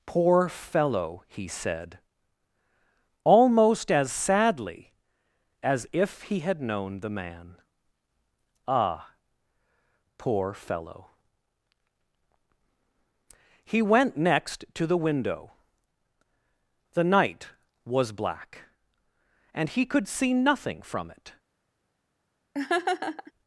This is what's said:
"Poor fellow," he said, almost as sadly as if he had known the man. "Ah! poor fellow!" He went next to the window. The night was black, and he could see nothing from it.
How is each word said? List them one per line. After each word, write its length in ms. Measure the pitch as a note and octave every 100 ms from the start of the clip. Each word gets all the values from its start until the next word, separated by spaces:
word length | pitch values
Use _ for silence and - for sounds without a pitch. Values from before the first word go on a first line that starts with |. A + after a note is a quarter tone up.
"Poor 440 | - E3+ F3 F3+ F3+
fellow," 720 | - - E3 D3 G#2 E2 F2+ _
he 200 | - F2+
said, 520 | - G#2 E2 E2+ - _ _ _ _ _ _ _ _ _ _ _ _
almost 680 | D3+ G#3 B3+ A3+ A3 A3+ -
as 200 | D#3 C3+
sadly 800 | - - G3 A3+ D#3 F#2+ E2+ - _ _ _ _ _ _ _
as 220 | C3 C3+ -
if 300 | E3 G3 -
he 160 | - G3
had 220 | D#3+ E3+
known 380 | A#2+ G#2 G2 G2
the 100 | G#2
man. 480 | G#2 F2+ E2+ F2 F2+ _ _ _ _ _ _ _ _ _ _ -
"Ah! 460 | C3 G2 D#2 - _ _ _ _ _ _ _ _ _ _ -
poor 360 | C3+ G#2 F#2+
fellow!" 580 | G#2 - F2 E2 - - _ _ _ _ _ _ _ _ _ _ _ _ _ _ _ _ _ _ _ _ _ _ - _ _
He 180 | - A3
went 360 | G#3+ A3+ C4+ -
next 480 | F3 D3+ - - -
to 140 | - E3
the 100 | F3+
window. 540 | D#3+ D3 G#2 D#2+ D#2+ _ _ _ _ _ _ _ _ _ _ _ _ _ _
The 100 | -
night 460 | E3+ G3 B2+ E2 - _ _ _
was 260 | - C3 A#2+
black, 520 | G#2 G2+ D#2+ - - - _ _ _ _ _ _ _ _
and 160 | - D#3+
he 160 | A#3+
could 220 | B3+ C#4+ G3
see 260 | - B3+
nothing 480 | B3+ C4 C#4 - D#2+
from 300 | - G2+ E2+
it. 220 | - - - _ _ _ _ _ _ _ _ _ _ _ C#4+ C#4 F4 F4 F4+ - D#4 - _